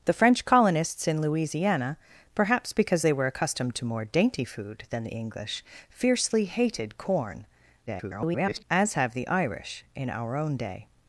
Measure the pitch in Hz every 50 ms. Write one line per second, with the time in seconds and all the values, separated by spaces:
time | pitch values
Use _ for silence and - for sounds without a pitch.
0 | _ - - - 226 240 247 - - - 247 247 233 196 170 151 165 - - -
1 | - 170 156 156 156 151 151 160 160 151 - 151 180 208 190 139 123 131 156 -
2 | _ _ - - _ _ _ - 208 190 247 240 - - - - 208 - 185 165
3 | 160 160 147 135 135 131 - - - - - - 127 123 - - 120 117 113 113
4 | 110 107 - 165 202 247 - - 123 - - - 101 101 110 - - _ - 117
5 | 113 - - 113 113 110 - - 107 107 - - _ - - - - _ _ -
6 | - 254 254 233 - - - 220 208 175 - 226 247 233 - - 113 107 - -
7 | - - 190 165 123 101 85 - 104 _ _ _ _ _ _ _ _ - 104 90
8 | 107 98 90 101 156 160 175 165 180 196 - - - _ 165 180 208 208 - 160
9 | 131 120 117 127 123 - 170 190 170 117 85 - - - - - - _ _ -
10 | 135 123 85 113 117 113 123 147 156 156 139 120 120 98 92 101 110 _ _ _
11 | _